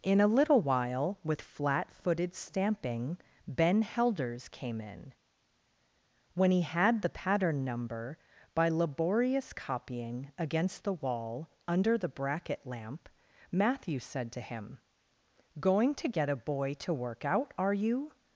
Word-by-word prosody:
In 195 +1 +5
a 205 - +8
little 275 +4 +7
while, 135 +6 0
with 155 -1 -1
flat 145 -1 -1
footed 175 0 -1
stamping, 175 - -2 0.3
Ben 170 - +4
Helders 195 - 0
came 115 -4 -6
in. 105 +5 -13 1.2
When 185 +1 +5
he 185 -1 +5
had 180 +8 +3
the 175 - +1
pattern 185 -8 +1
number, 120 +2 -5 0.4
by 165 +1 +5
laborious 180 - +1
copying 125 +1 -6
against 165 +3 -1
the 200 - 0
wall 125 -2 -4 0.2
under 190 +7 +4
the 180 -6 -3
bracket 140 +5 -3
lamp, 125 +3 -9 0.4
Matthew 200 - +1
said 125 -1 -6
to 125 - -7
him: 115 -3 -10 0.8
"Going 200 - +4
to - - -3
get 155 - 0
a 145 - +2
boy 140 +2 -2
to 170 +4 -3
work 120 -5 -5
out, 275 +1 +1
are 195 +2 +2
you?" 235 +9 0
160 Hz, 135 wpm, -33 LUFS, 125-195 Hz, 1.2 s, a